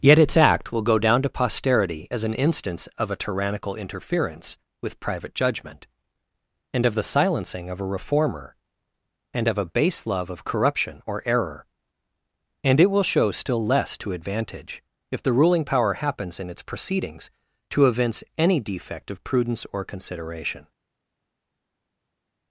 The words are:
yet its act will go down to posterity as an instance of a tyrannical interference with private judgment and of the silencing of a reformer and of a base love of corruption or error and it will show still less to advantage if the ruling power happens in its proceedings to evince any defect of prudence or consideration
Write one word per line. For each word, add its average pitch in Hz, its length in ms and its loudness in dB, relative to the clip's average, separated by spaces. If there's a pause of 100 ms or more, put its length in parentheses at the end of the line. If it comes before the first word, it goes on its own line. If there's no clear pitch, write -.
yet 143 160 10
its 156 180 4
act 123 360 4
will 117 100 -2
go 110 160 2
down 110 240 4
to 135 80 -2
posterity 110 800 0
as 113 140 -4
an 110 120 0
instance 127 520 0 (100)
of 104 140 -2
a 98 60 -2
tyrannical 101 580 -4
interference 98 840 -4 (240)
with - 200 -6
private 90 340 -6
judgment 123 520 -4 (840)
and 120 120 0
of 110 100 2
the 107 80 0
silencing 113 640 0
of 90 120 -8
a 95 100 -4
reformer 98 640 -2 (760)
and 117 160 0
of 101 100 0
a 95 60 0
base 135 420 0
love 92 240 -2
of 90 140 -10
corruption - 600 -2
or 107 220 -6
error 117 400 -2 (960)
and 135 160 4
it 196 120 6
will 196 120 2
show 120 300 2
still 117 320 -2
less 123 320 0
to 98 160 -6
advantage 92 720 -8 (260)
if 131 100 -6
the 131 120 0
ruling 160 320 4
power 113 300 0
happens 107 440 -4
in 90 100 -6
its 87 140 -12
proceedings - 680 -4 (400)
to 139 180 6
evince 120 360 2 (140)
any 165 240 2
defect - 500 -8
of - 140 -10
prudence 120 480 0
or 98 100 -4
consideration 82 840 -8 (1800)